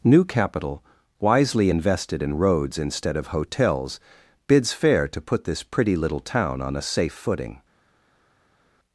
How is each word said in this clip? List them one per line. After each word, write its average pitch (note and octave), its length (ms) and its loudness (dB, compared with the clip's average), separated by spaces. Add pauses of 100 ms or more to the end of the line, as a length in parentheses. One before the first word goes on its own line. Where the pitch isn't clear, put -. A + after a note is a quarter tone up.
New E3 220 8
capital, E2+ 580 -4 (360)
wisely A2+ 500 2
invested E2 560 0
in D2 160 -2
roads E2 400 0
instead D2+ 380 -4
of C#2+ 120 -6
hotels, D2+ 720 -2 (460)
bids C3+ 260 4
fair G2 360 2
to - 120 -10
put - 240 -4
this D#2+ 200 -6
pretty G#2 320 0
little D#2 240 -2
town C2+ 420 -4
on C2+ 140 -6
a C#2 60 -6
safe - 320 -4
footing. C2 460 -8 (1400)